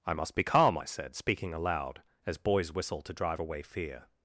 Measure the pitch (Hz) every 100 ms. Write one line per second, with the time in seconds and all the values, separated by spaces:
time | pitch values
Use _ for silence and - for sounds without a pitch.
0 | - 80 80 - - 151 151 78 - -
1 | 67 - - 101 95 80 87 80 67 -
2 | _ _ - 80 104 98 82 85 - 76
3 | - 76 85 80 80 76 - - 80 62
4 | - _